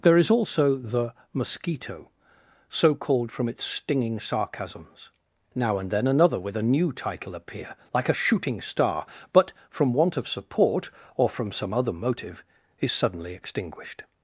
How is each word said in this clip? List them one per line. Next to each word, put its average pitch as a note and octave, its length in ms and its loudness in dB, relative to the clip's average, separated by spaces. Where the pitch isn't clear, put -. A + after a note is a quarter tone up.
There E3+ 140 8
is F3 140 6
also D3 460 2
the A#2+ 360 -2
"Mosquito," B2 760 -6
so D3+ 260 4
called A#2+ 360 0
from B2 160 -2
its A2+ 160 -6
stinging A2+ 560 -2
sarcasms. - 920 -6
Now A2+ 240 0
and F#2+ 140 -4
then G#2+ 160 2
another C3+ 320 4
with F#2+ 160 -6
a A2 80 0
new C#3 280 2
title F#2 440 -8
appear, - 400 -12
like B2+ 160 2
a - 40 2
shooting - 500 0
star, F2+ 440 0
but, F#3 180 6
from C3 240 0
want D#3 220 2
of A#2 140 -4
support, B2+ 600 0
or A#2+ 140 2
from G#2 220 -4
some G2+ 220 -4
other A#2 200 0
motive, F#2+ 500 -6
is C3 120 0
suddenly F2+ 460 -2
extinguished. - 720 -10